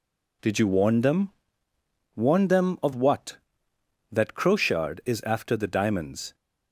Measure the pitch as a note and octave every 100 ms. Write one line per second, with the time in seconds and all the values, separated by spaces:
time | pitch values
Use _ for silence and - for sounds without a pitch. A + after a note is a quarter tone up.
0 | _ _ _ _ A2+ G#2 G#2+ F#2+ G#2 A#2
1 | C3 E3+ G3 _ _ _ _ _ _ _
2 | _ - A#2+ F3+ F#3+ F#3 F#3 F3+ C#3+ B2
3 | C3+ A#2+ - - _ _ _ _ _ _
4 | _ G#2+ G#2+ - - A2 - E2+ D2+ E2
5 | - A2 A2 A2 - A#2 G2 F#2+ G#2+ G2
6 | D2 C2+ - _ _ _ _